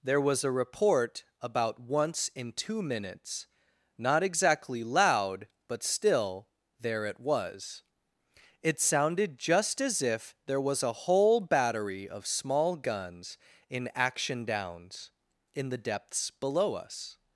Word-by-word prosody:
There 140 +1 +3
was 140 -2 +2
a 135 - +1
report 125 - +1 0.2
about 120 -2 -2
once 150 +6 0
in 120 -3 -10
two 215 - -4
minutes, 110 - -6 0.5
not 135 +8 +3
exactly 155 -9 +2
loud, 105 - +3 0.2
but - - -7
still, 95 +2 +1 0.3
there 110 -2 -3
it 105 - -6
was. - - -3 0.8
It 160 -1 +1
sounded 155 +2 +3
just 200 - +2
as 270 - +1
if 115 -4 -2
there 135 0 -1
was 140 -1 0
a 115 - 0
whole 200 - +5
battery 105 - 0
of 100 -2 -12
small 150 +6 +1
guns 90 - -7 0.3
in 125 -1 -5
action 125 -1 0
downs 90 -4 -6 0.4
in 135 -2 -5
the 125 - -4
depths 115 - -3
below 135 +1 0
us. - - -10
130 Hz, 130 wpm, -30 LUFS, 110-155 Hz, 0.8 s, whole